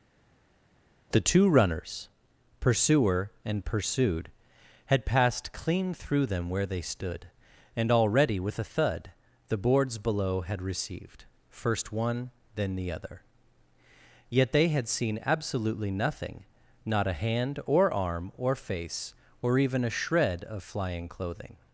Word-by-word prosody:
The - - +6
two 190 +2 +6
runners, 100 - +3 0.5
pursuer 110 -6 +4
and 105 -4 -4
pursued, 100 -1 0 0.5
had 135 -4 +2
passed 125 0 +2
clean 180 +2 -1
through 145 -3 0
them 90 -4 -3
where 95 +2 -1
they 95 -2 -4
stood, 85 0 -6 0.5
and 115 +1 +1
already 115 -1 +4
with 105 +4 -4
a 115 - -2
thud - - -2 0.4
the 110 - 0
boards 130 +2 +2
below 100 -4 -1
had 95 +1 -6
received 90 -4 -7 0.2
first 115 -1 -3
one, 120 +3 -2 0.3
then 100 -3 -2
the 90 -2 -4
other. - - -11 1.1
Yet 130 -1 +3
they 160 +3 +6
had 140 -7 0
seen 110 -2 -1
absolutely 125 -9 -1
nothing 95 - -4 0.4
not 105 -3 +1
a 95 - -1
hand, 120 +7 -2
or 185 +7 +5
arm, 90 -1 -3
or 130 +1 +1
face, 90 - -6 0.3
or 125 +1 +3
even 130 -2 +2
a 115 - 0
shred 115 - +1
of 105 -3 -10
flying 90 -3 -6
clothing. 90 -1 -9
110 Hz, 135 wpm, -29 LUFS, 95-130 Hz, 1.1 s, The